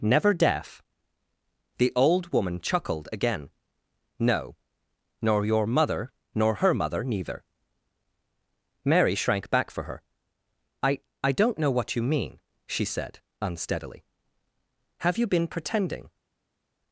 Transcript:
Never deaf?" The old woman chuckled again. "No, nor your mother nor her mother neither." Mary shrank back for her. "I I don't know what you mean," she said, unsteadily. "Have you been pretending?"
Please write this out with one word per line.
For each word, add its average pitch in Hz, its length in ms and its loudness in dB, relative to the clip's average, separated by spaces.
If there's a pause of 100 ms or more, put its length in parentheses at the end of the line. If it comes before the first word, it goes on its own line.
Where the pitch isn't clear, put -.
Never 147 320 4
deaf?" 131 500 0 (920)
The 123 180 2
old 175 380 2
woman 92 260 0
chuckled 82 520 -4
again. 98 380 -2 (720)
"No, 98 360 0 (680)
nor 107 240 2
your 110 200 2
mother 117 460 -2 (240)
nor 110 200 2
her 185 180 2
mother 85 300 -2
neither." 95 400 -4 (1400)
Mary 143 300 4
shrank 98 340 -2
back 127 220 0
for 80 120 -8
her. - 200 -10 (800)
"I 135 160 0 (240)
I 139 80 2
don't 208 260 2
know 151 140 2
what 120 240 -2
you 117 80 0
mean," 123 360 -2 (280)
she - 180 -2
said, - 340 -8 (220)
unsteadily. 85 600 -6 (960)
"Have 180 180 0
you 233 80 2
been 170 220 2
pretending?" 165 640 -4 (800)